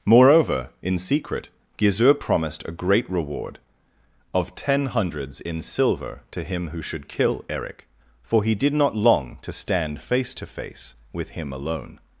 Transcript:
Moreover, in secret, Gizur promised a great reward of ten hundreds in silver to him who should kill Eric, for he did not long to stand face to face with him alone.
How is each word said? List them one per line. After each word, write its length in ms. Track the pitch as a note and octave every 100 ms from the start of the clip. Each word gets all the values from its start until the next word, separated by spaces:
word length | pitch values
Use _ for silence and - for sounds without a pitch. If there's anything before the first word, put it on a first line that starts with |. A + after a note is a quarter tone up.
Moreover, 640 | - A#2+ B2+ D#3+ G#2 C#2 B1 _
in 160 | F#2 F#2
secret, 520 | - D3+ - C2 - _ _ -
Gizur 360 | G#2 G2 A#2+
promised 540 | C#3+ - F#2 D#2 - -
a 40 |
great 380 | E2+ F2+ G#2 B2
reward 500 | F#2 D2 C#2 G1+ - _ _ _ _ _ _ _
of 220 | F#2 F2
ten 320 | - - C#3 C3+
hundreds 520 | A#2+ F#2 D2 C#2 C#2
in 220 | - E2
silver 600 | D2+ - C3 D#2+ B1+ - _
to 120 | -
him 260 | D#2+ F2+ E2+
who 120 | D#2+
should 260 | - D#2 -
kill 380 | - B2+ D2+ -
Eric, 380 | D2 A1+ - _ _ _ _
for 220 | - A2+
he 120 | G#2+
did 180 | G#2+ C#3
not 220 | D3 C#3+
long 420 | G#2+ A2+ E2+ B1+ A1+
to 100 | -
stand 500 | - - F#2 D#2 D2
face 320 | - B2+ B2
to 100 | -
face 500 | - - A#1+ - - - _
with 160 | F2 D#2+
him 240 | - D2
alone. 460 | C2+ D2 D#2+ G#1 - _ _